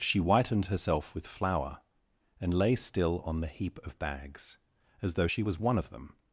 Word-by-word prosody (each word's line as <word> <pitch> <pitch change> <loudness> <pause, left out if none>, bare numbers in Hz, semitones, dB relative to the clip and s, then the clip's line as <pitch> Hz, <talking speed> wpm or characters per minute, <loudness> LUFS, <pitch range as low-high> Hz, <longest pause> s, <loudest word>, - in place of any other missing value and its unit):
She - - +4
whitened 100 +3 +4
herself 95 -3 0
with - - -8
flour, 95 -3 -2 0.6
and 90 -2 0
lay 100 +7 +5
still 90 -7 +2
on 80 -2 -3
the 80 - -3
heap 75 - -6
of - - -12
bags, 70 -2 -7 0.4
as 95 -4 -1
though 85 0 +3
she 90 +6 +2
was 105 -6 -1
one 120 +1 +3
of - - -2
them. - - -15
90 Hz, 190 wpm, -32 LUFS, 80-105 Hz, 0.6 s, lay